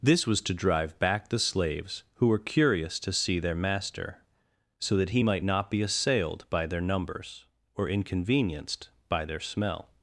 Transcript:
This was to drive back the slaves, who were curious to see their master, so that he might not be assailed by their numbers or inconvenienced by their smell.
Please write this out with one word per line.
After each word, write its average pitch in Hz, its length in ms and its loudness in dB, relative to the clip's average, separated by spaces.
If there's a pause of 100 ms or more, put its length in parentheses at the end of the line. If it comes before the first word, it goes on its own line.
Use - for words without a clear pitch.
This 156 220 4
was 107 160 2
to - 120 -4
drive 80 440 0
back 98 320 0
the 117 80 0
slaves, 85 640 -2 (120)
who 120 120 4
were 110 120 4
curious 107 600 2
to 98 120 -2
see 92 260 0
their 85 160 -2
master, 98 680 -4 (560)
so - 180 0
that 92 140 2
he 120 160 2
might 98 220 2
not 98 280 0
be 107 120 0
assailed 101 680 -2
by 82 160 0
their 85 140 -2
numbers - 680 -4 (300)
or 98 120 -2
inconvenienced 95 1000 -2 (180)
by 82 160 -2
their 80 160 -6
smell. 98 500 -4 (120)